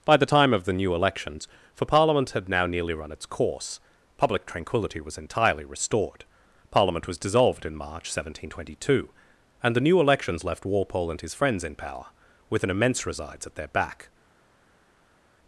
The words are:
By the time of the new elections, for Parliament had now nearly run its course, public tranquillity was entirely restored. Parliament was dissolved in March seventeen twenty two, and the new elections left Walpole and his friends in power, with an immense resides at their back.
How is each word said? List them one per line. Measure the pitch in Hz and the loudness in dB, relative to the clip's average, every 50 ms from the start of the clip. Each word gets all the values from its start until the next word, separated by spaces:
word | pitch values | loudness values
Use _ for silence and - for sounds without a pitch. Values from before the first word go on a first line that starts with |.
| _ | _
By | - 151 | 6 6
the | 139 139 | 6 6
time | - 147 147 143 135 | 6 6 6 6 6
of | 117 95 87 | 4 2 2
the | 101 92 | 0 0
new | 92 98 92 87 | 0 0 0 2
elections, | 85 95 95 - - - - 76 78 - - - - _ _ _ | 2 2 2 0 -2 -10 -10 -10 -12 -14 -16 -18 -20 _ _ _
for | - 131 | -6 -2
Parliament | - 151 151 160 160 151 143 131 - | 4 6 6 6 6 4 2 0 0
had | - 120 95 92 | -4 -6 -4 0
now | 95 90 90 | 0 0 2
nearly | 87 87 87 85 85 80 | 0 0 -2 -2 -2 -4
run | 78 78 76 | -6 -8 -12
its | 76 _ - | -14 _ -14
course, | _ - - 120 92 69 64 - - - - _ _ _ _ _ _ _ | _ -2 -2 -2 -2 -2 -6 -10 -12 -12 -14 _ _ _ _ _ _ _
public | - - 135 104 90 - | -2 0 0 0 -2 -4
tranquillity | - - 90 82 - - 117 95 82 - 80 | -6 -10 -10 -6 -2 -2 -2 -2 -2 -6 -10
was | 76 76 - | -12 -10 -12
entirely | - 78 76 - 113 113 104 80 76 73 | -12 -14 -8 -2 2 2 2 2 0 -6
restored. | 67 71 - - - - 110 90 71 - - - _ _ _ _ _ _ _ _ _ | -12 -8 -8 -4 -2 0 -2 -2 -4 -8 -16 -20 _ _ _ _ _ _ _ _ _
Parliament | - 120 101 92 85 85 - | 2 2 4 4 0 -4 -6
was | - 90 - | -8 -10 -8
dissolved | - 101 95 120 127 104 82 - - | -6 0 4 4 4 4 2 0 -8
in | 80 78 | -10 -10
March | 76 73 73 78 85 - - | -10 -12 -12 -12 -12 -10 -8
seventeen | - - 78 80 76 - - 76 | -8 -6 -8 -8 -12 -12 -14 -12
twenty | - - 80 - 78 _ - | -12 -12 -12 -14 -14 _ 0
two, | - 139 110 - - _ _ _ _ _ _ _ _ _ _ | 2 2 2 0 -4 _ _ _ _ _ _ _ _ _ _
and | - 120 117 | -2 0 2
the | 123 131 | 2 4
new | 156 185 185 | 4 4 6
elections | 147 139 139 - - - 87 80 82 | 6 4 4 2 2 -4 -4 -4 -4
left | 85 85 - - | -4 -6 -4 -4
Walpole | 98 98 101 92 - - 95 87 82 | -2 -2 -2 -2 -2 -2 -4 -2 -2
and | 78 73 | -6 -8
his | - 76 - | -10 -12 -4
friends | - 143 139 113 90 85 | -2 -2 -2 0 -2 -6
in | 80 73 | -8 -10
power, | - 80 71 65 64 64 - _ _ _ _ _ _ _ _ | -10 -12 -10 -10 -12 -16 -18 _ _ _ _ _ _ _ _
with | 104 107 - | -2 -2 0
an | 98 | 0
immense | 90 98 117 127 123 - - | 0 2 2 2 0 -2 -6
resides | 90 80 80 78 - - - - | -6 -8 -8 -10 -12 -12 -14 -16
at | - _ | -14 _
their | - 76 | -12 -12
back. | - - 98 90 - - _ - _ _ _ _ _ _ _ _ _ _ _ _ _ _ _ _ _ _ _ _ _ _ _ _ _ _ _ _ | -4 -2 -2 -2 -2 -6 _ -20 _ _ _ _ _ _ _ _ _ _ _ _ _ _ _ _ _ _ _ _ _ _ _ _ _ _ _ _